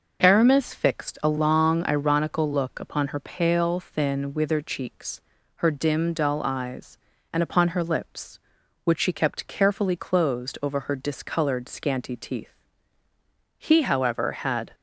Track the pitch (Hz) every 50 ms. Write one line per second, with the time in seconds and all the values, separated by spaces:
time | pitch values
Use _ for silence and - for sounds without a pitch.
0 | _ _ _ _ - 180 196 214 233 247 269 277 269 - - - - 139 - -
1 | - - - - - 156 151 151 151 151 156 156 160 160 160 165 - - 151 147
2 | 143 147 147 147 151 151 - - 156 151 139 143 135 131 _ - - _ - 151
3 | 143 143 - 147 _ - - - 175 170 170 170 170 170 175 180 - - _ -
4 | 147 139 139 139 139 139 139 151 156 143 156 151 156 - - - 131 120 _ _
5 | - - - - _ _ _ _ _ _ _ _ - 165 151 135 - 156 156 156
6 | 165 170 165 - 151 147 147 151 - 135 135 131 127 123 127 - - - - _
7 | _ _ _ _ _ _ - 165 170 - - 180 175 175 170 185 165 165 165 131
8 | - _ _ - - - - _ _ _ _ _ _ _ _ _ _ - 165 -
9 | - - - - 165 147 - - - - - - 202 202 202 - 208 185 180 -
10 | - - - 180 165 143 123 123 123 131 - - - 143 143 143 - - 143 135
11 | - 139 135 - - - - 170 151 143 131 123 123 - - - - 147 135 127
12 | - - 123 - - - 135 113 - _ _ _ _ _ _ _ _ _ _ _
13 | _ _ _ _ _ _ _ _ _ _ _ _ - - 311 330 269 185 147 131
14 | 131 123 117 - 123 - 131 - - 139 123 117 113 - - _